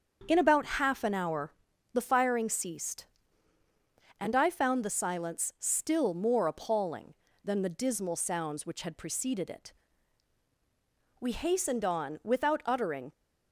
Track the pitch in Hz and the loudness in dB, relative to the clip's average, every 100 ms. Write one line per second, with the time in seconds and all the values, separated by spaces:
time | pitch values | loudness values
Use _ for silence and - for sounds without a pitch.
0 | _ _ - 339 294 294 - - 269 262 | _ _ 2 6 8 4 2 0 0 0
1 | 220 196 175 156 143 _ _ _ _ 247 | -2 0 -2 -2 -4 _ _ _ _ -4
2 | - 254 254 240 226 - 185 165 - - | 2 4 4 2 0 -2 -4 -6 -8 -10
3 | - _ _ _ _ _ _ _ _ _ | -16 _ _ _ _ _ _ _ _ _
4 | - - 202 254 320 - 262 254 208 - | -20 -8 0 2 2 2 0 2 0 -2
5 | 190 175 170 170 - _ - - - 320 | -2 -2 -4 -4 -4 _ -2 -2 0 2
6 | 240 170 220 240 165 - - 220 185 131 | 2 2 2 4 2 -2 -2 0 0 -6
7 | - - _ _ - 202 190 165 262 214 | -12 -20 _ _ -2 0 0 0 -2 0
8 | 185 170 - 175 160 151 - - 170 156 | -2 -2 -2 -2 -2 -6 -8 -8 -8 -8
9 | 170 - 254 196 160 - - _ _ _ | -6 -4 -2 -2 -4 -8 -16 _ _ _
10 | _ _ _ _ _ _ _ _ _ _ | _ _ _ _ _ _ _ _ _ _
11 | _ _ 247 220 330 370 311 240 196 170 | _ _ -4 -2 0 0 0 0 0 0
12 | 139 151 208 247 294 302 - 254 196 139 | -4 -6 -2 2 2 2 0 0 -2 -4
13 | 127 _ _ _ _ | -8 _ _ _ _